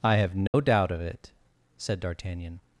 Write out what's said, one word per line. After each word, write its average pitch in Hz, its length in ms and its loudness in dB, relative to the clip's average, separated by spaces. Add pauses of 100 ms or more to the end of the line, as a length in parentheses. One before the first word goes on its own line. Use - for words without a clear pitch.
"I 110 120 4
have 95 200 2
no 98 260 2
doubt 110 280 4
of 85 100 -4
it," 85 300 -8 (480)
said 101 220 -4
D'Artagnan. 87 600 -8 (180)